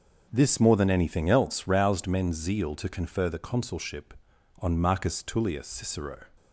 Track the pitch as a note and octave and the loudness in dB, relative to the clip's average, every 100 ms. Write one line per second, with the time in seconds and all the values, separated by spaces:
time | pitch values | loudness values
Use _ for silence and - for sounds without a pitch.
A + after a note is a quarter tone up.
0 | _ _ _ A#2 B2+ - A2+ G#2+ G2 F#2 | _ _ _ 2 2 6 6 6 6 4
1 | E2 - D#2+ B2+ F#2+ - - F#2+ G2+ F#2+ | 2 0 2 2 2 -4 0 2 2 0
2 | F#2+ F#2 F2+ D#2+ D#2+ G#2+ D#2 D2+ F#2 - | -2 0 0 -2 -4 -2 -4 -4 -6 -6
3 | E2+ - F2 D#2+ - B2 A#2 E2 - D2 | -6 -2 -2 -4 -4 -4 -4 -8 -8 -12
4 | - - _ _ _ - F2+ E2+ F2 F#2 | -14 -20 _ _ _ -6 -2 2 2 2
5 | F2+ - - A2+ A2 C#2+ - - - - | -2 -6 -6 -4 -2 -4 -10 -12 -10 -8
6 | D2 C2 - _ _ | -10 -12 -18 _ _